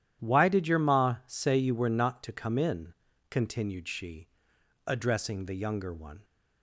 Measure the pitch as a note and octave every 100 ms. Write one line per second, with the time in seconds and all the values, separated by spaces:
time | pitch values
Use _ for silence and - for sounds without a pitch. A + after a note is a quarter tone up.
0 | _ _ A2+ C3+ F3+ G3 D#3+ E3 D3+ C3+
1 | B2+ B2 - - D3 C3+ C3 A#2 A#2+ A2+
2 | B2 B2 - - A2+ A#2+ E3 F2+ D#2+ -
3 | _ _ _ - A2+ - G#2 F#2 F2 -
4 | F2 D#2+ F2 _ _ _ _ _ - B2+
5 | A#2 A2 - G2 F#2+ F#2+ G#2+ G#2+ F#2 D#2+
6 | D#2 D#2+ _ _ _ _